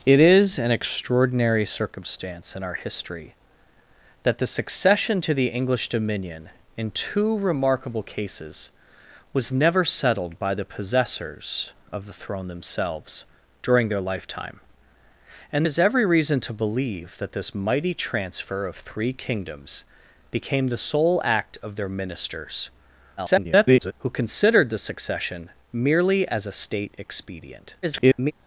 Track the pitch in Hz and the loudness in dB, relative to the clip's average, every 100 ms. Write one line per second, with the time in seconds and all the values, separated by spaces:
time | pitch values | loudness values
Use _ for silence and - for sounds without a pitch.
0 | - 139 160 190 202 151 120 117 - - | 6 8 10 8 6 2 0 0 0 -6
1 | - 123 127 123 117 113 104 - 110 - | 0 2 4 4 2 2 0 -2 -4 -6
2 | 90 - 92 87 - 98 92 85 - - | -12 -10 -10 -10 -12 -8 -8 -6 -6 -8
3 | - 85 78 _ _ _ _ _ _ _ | -8 -12 -12 _ _ _ _ _ _ _
4 | - _ 127 113 123 - - - 185 202 | -20 _ 0 2 -2 -2 -2 2 4 4
5 | - 202 165 139 123 120 127 127 - 117 | 2 -2 0 0 0 0 -2 0 0 -2
6 | 107 104 92 80 80 - _ - 110 - | -2 -2 -6 -10 -16 -20 _ -6 -4 -4
7 | - 202 214 220 196 147 135 131 131 113 | -2 0 0 0 0 2 2 2 -2 -6
8 | - - 101 - 78 78 - _ _ - | -6 -6 -6 -6 -8 -12 -14 _ _ -20
9 | - - _ 139 120 131 156 180 170 - | -20 -20 _ -2 0 4 4 4 2 2
10 | 131 107 87 85 98 98 95 - 98 127 | 2 0 -4 -4 -4 -2 -4 -6 0 2
11 | 123 - 80 73 - - - - - 101 | 2 -2 -8 -10 -10 -8 -8 -12 -10 -10
12 | 101 - - 98 92 87 - - 92 78 | -10 -14 -8 -6 -6 -6 -4 -2 -2 -4
13 | - - - _ _ _ - 123 113 101 | -8 -12 -12 _ _ _ 2 4 4 0
14 | 95 95 - - 87 - - _ _ _ | -2 -4 -6 -10 -10 -14 -20 _ _ _
15 | _ _ - - - 147 160 143 190 262 | _ _ -20 -20 -4 0 0 4 4 4
16 | 208 165 147 143 - 110 107 113 135 92 | 4 4 4 0 -2 -2 0 0 -2 -4
17 | 85 - 101 104 90 101 98 135 175 170 | -10 -8 -6 -4 -4 -2 0 0 0 -4
18 | - 110 98 - - 98 95 - - 107 | -4 -2 -4 -8 -6 -4 -4 -8 -12 -2
19 | 120 127 - 110 85 73 69 - - - | -2 -2 -4 -4 -4 -10 -8 -10 -10 -20
20 | - _ _ 120 - 135 131 117 - 147 | -20 _ _ -6 -2 0 0 -2 0 2
21 | 165 180 - 110 - - 107 104 98 95 | 2 2 2 0 -2 -12 -10 -6 -4 -4
22 | 95 85 - 82 73 - - _ _ _ | -6 -6 -6 -8 -10 -10 -10 _ _ _
23 | - - 90 185 95 185 214 127 - - | -18 -8 2 2 4 4 6 6 4 -4
24 | 123 - 117 - 208 226 131 110 - 104 | -4 -2 0 4 6 6 4 0 -4 -4
25 | - 90 - 90 82 - _ 120 127 160 | -4 -2 -4 -6 -12 -18 _ -2 2 2
26 | 185 196 - 110 101 - - 104 101 - | 2 2 0 -2 -2 -4 -2 -2 -4 -10
27 | 98 - - 85 69 60 - - 165 - | -8 -8 -8 -14 -14 -16 -18 -6 -6 4
28 | 127 - 135 - | 6 6 0 -4